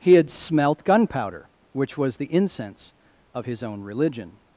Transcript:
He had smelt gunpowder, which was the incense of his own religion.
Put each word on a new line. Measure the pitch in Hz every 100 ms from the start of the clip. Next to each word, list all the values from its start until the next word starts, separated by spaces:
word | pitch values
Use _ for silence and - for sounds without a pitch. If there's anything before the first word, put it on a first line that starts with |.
He | 180
had | 180 151
smelt | - - 156 143 151
gunpowder, | - 208 226 135 101 85 - _ _
which | 135 135
was | - 135 -
the | 143
incense | 165 196 - 104 - - _ _ _ _
of | 123 120
his | 117
own | 117 104
religion. | 98 110 156 117 87 - _